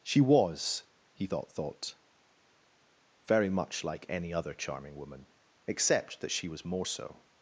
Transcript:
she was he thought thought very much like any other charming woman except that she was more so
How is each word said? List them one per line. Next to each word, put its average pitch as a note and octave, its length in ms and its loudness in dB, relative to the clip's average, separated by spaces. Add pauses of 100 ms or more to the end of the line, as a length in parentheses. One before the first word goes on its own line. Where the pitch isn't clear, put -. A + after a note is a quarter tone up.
she - 180 6
was B2 600 4 (300)
he G2 140 -4
thought - 260 -4
thought - 440 -6 (1300)
very G#2+ 240 4
much F#2 340 -2
like D#2+ 240 -6
any E2+ 260 -4
other D#2 200 -2
charming C#2+ 420 -8
woman C#2 320 -14 (380)
except - 560 0
that F2+ 100 -4
she - 160 -4
was D#2+ 160 -8
more F2+ 240 -2
so - 380 -8 (200)